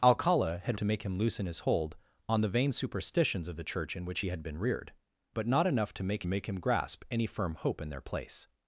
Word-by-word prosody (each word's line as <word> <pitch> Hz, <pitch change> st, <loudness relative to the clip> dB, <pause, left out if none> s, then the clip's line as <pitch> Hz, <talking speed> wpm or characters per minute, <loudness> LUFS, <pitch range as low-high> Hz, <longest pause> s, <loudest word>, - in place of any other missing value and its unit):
Alcala 125 Hz, -, +6 dB
had 120 Hz, -, -1 dB
to 105 Hz, -, -3 dB
make 105 Hz, 0 st, +1 dB
him 95 Hz, -3 st, -3 dB
loosen 105 Hz, -3 st, +2 dB
his 85 Hz, -1 st, 0 dB
hold 80 Hz, -1 st, +1 dB, 0.3 s
on 110 Hz, -1 st, +3 dB
the 110 Hz, -, +3 dB
vain 125 Hz, +7 st, +3 dB
superstitions 90 Hz, -7 st, +2 dB
of 85 Hz, -, -7 dB
the 85 Hz, -, -7 dB
Church -, -, -3 dB
in 90 Hz, -, -6 dB
which 90 Hz, 0 st, -2 dB
he 95 Hz, -, 0 dB
had 90 Hz, -3 st, -4 dB
been 80 Hz, -1 st, -7 dB
reared, 120 Hz, +6 st, -1 dB, 0.4 s
but 110 Hz, -, -3 dB
not 140 Hz, +9 st, +4 dB
enough 115 Hz, -, +1 dB
to 95 Hz, -, -5 dB
make 100 Hz, +1 st, -2 dB
make 95 Hz, +2 st, -1 dB
him 95 Hz, -4 st, -4 dB
grasp -, -, +1 dB
any 115 Hz, -1 st, +2 dB
firm 95 Hz, -6 st, -3 dB
hope -, -, -2 dB
in 80 Hz, -, -6 dB
their 70 Hz, -2 st, -7 dB
place. -, -, -2 dB
100 Hz, 240 wpm, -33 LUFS, 90-115 Hz, 0.4 s, Alcala